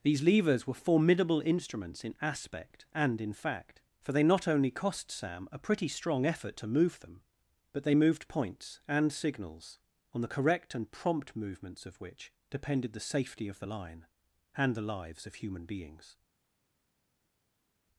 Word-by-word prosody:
These 145 -1 +4
levers 160 - +6
were 130 - -3
formidable 170 +3 +5
instruments 135 - -2
in - - -7
aspect - - -6
and 145 -7 +2
in 105 -1 -5
fact, 105 - -6 0.2
for 140 - -5
they 150 +1 +5
not 190 +4 +6
only 140 -5 +4
cost 195 +8 -3
Sam 95 -2 -8
a 130 - -11
pretty 205 0 0
strong 145 -2 0
effort 160 +1 -2
to 110 - -8
move 160 +8 +3
them, - - -20 0.5
but 140 - -4
they 145 -1 +4
moved 155 +1 +5
points 125 - -5
and 150 +1 +3
signals, 100 - -6 0.3
on 120 - -2
the 120 - -3
correct 165 +5 +1
and 115 -3 -5
prompt 165 -8 -2
movements 95 -4 -9
of - - -15
which - - -14 0.2
depended 130 -5 -3
the 110 - -9
safety 130 -5 -3
of 100 0 -11
the - - -9
line, 90 -5 -9 0.5
and 135 -4 +3
the 110 - -5
lives 95 -7 -7
of - - -13
human 95 -6 -9
beings. 80 -4 -12
135 Hz, 165 wpm, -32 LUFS, 105-155 Hz, 0.5 s, levers